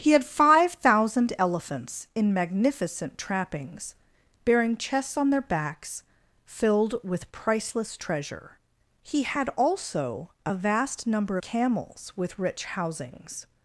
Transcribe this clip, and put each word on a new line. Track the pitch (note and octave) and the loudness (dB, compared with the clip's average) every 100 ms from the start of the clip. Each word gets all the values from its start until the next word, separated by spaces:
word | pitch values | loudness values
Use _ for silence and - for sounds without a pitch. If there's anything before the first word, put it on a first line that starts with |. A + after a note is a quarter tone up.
He | D4+ | 8
had | D4+ | 6
five | - - D4+ G#4 F4 | 4 4 8 8 6
thousand | - B3+ G#3+ A3 B3 A#3+ - | 4 4 4 2 0 0 0
elephants | F3+ F3 - C#3 B2 - - | 0 0 -4 -8 -8 -14 -8
in | A3+ G#3 | 0 2
magnificent | F#3+ F3 F#3+ B3+ C#4+ F3 - E3 - | 2 0 2 0 0 -6 -6 -10 -10
trappings, | - F#3+ F3+ D3+ D#3+ E3+ - _ _ _ _ _ | -4 -4 -4 -6 -10 -12 -16 _ _ _ _ _
bearing | - A#3 A#3 | 2 4 2
chests | A3+ - C4+ C4+ | -2 -2 -2 -2
on | - C#4 | 0 2
their | C#4 | 2
backs | C4 E3 D3+ D3+ - - _ _ _ _ | 0 -4 -4 -10 -14 -14 _ _ _ _
filled | _ - A3 G#3 A3 - | _ 0 2 4 2 -2
with | F#3+ F3+ - | -4 -6 -6
priceless | - - A3 - A#3 A3 | -6 -2 -2 -2 -6 -6
treasure. | - - D#3 C#3+ F#2 - - _ _ _ _ | -8 -4 -4 -4 -12 -14 -20 _ _ _ _
He | - D4 | -4 -2
had | B3 D4 B3+ | 0 -2 -2
also, | - C4+ G4 - E3 C3 G#2+ E3+ _ | 2 0 0 -4 -4 -4 -6 -12 _
a | - | -6
vast | F#3+ G#3 G#3+ C4+ - | -2 0 0 -2 -4
number | A#3 G#3+ G3+ F#3 | -2 0 0 -2
camels | - A#3 B3+ A3+ - - - | -2 0 0 0 -4 -14 -14
with | - F3+ - | -6 -6 -2
rich | F#3 - - G3+ | -4 -4 -10 -4
housings. | E3+ D#3 B2+ - - - - _ | -4 -6 -12 -14 -16 -16 -16 _